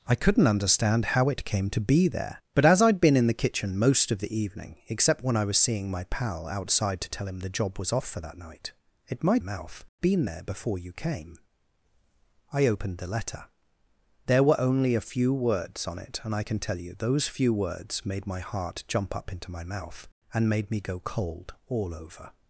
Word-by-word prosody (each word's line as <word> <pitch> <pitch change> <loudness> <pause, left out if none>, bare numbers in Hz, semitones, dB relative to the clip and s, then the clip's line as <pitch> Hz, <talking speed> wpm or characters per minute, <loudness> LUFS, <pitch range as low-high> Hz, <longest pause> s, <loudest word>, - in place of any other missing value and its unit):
"I 125 - +4
couldn't 195 +1 +5
understand 105 +2 +4
how 130 +5 +3
it 140 - -4
came 100 -1 -2
to 105 - -1
be 145 - +5
there, - - -6 0.2
but 140 0 +5
as 185 +6 +9
I'd 225 -5 +6
been 155 -5 +7
in 120 -2 +5
the 115 - +3
kitchen 100 -3 -2
most 120 +3 +5
of 115 - -1
the 105 +2 -6
evening 105 -1 -6
except 125 +6 +3
when 125 -3 +1
I 105 - +1
was 100 0 +3
seeing 100 0 +3
my 90 -1 -5
pal 95 -7 -6
outside 100 0 0
to - - -5
tell 100 - -7
him 95 -1 -9
the 95 +1 -7
job 100 0 -3
was 95 -3 -2
off - - -1
for - - -7
that 80 +2 -13
night, 80 -3 -13 0.3
it - - -9
might 220 +9 +3
mouth - - -10 0.2
been 175 -3 +2
there 85 - -7
before 100 0 -5
you 90 0 -13
came. 90 - -7 1.1
I 140 -1 +3
opened 100 -5 -2
the 90 - -9
letter. 110 +2 -6 0.8
There 130 +1 +6
were 155 +2 +5
only 130 -1 +2
a 115 - 0
few 125 +3 0
words 120 -9 -2
on - - -7
it - - -9
and 110 - -5
I 105 0 -2
can 110 0 -4
tell 90 - -4
you 90 0 -12
those 130 +5 0
few 125 -4 +1
words 95 -4 -4
made 100 0 -6
my 95 -1 -5
heart 90 - -7
jump 100 -2 -3
up - - -9
into 90 -1 -11
my 85 -1 -10
mouth, 95 +3 -10 0.3
and 115 -1 +1
made 105 0 -1
me 110 -2 -2
go 95 -1 -7
cold 85 0 -7
all 110 -9 -4
over." 80 0 -15
105 Hz, 215 wpm, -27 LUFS, 95-125 Hz, 1.1 s, as